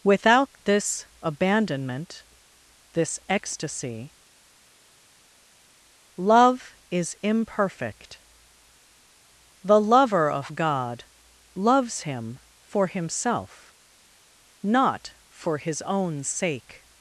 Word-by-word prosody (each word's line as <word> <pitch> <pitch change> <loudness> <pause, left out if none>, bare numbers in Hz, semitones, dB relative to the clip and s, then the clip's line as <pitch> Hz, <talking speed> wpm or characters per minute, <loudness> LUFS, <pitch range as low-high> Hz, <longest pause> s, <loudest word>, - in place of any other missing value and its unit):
Without 225 +7 +6
this 205 0 +1 0.2
abandonment, 165 - -2 0.7
this 165 -2 -1
ecstasy, 145 - -5 2.0
love 240 +7 +5 0.2
is 175 -2 -2
imperfect. 205 - -3 1.4
The 210 +2 +6
Lover 210 - +5
of 140 +2 -6
God 135 -8 -2 0.5
loves 235 +4 +2
Him 125 -5 -9 0.2
for 200 -3 -1
Himself, 180 +7 -5 0.9
not 250 +6 +1
for 160 -4 -5
his 160 0 -5
own 180 -7 -3
sake.' 140 - -4
185 Hz, 75 wpm, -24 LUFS, 145-215 Hz, 2.0 s, Without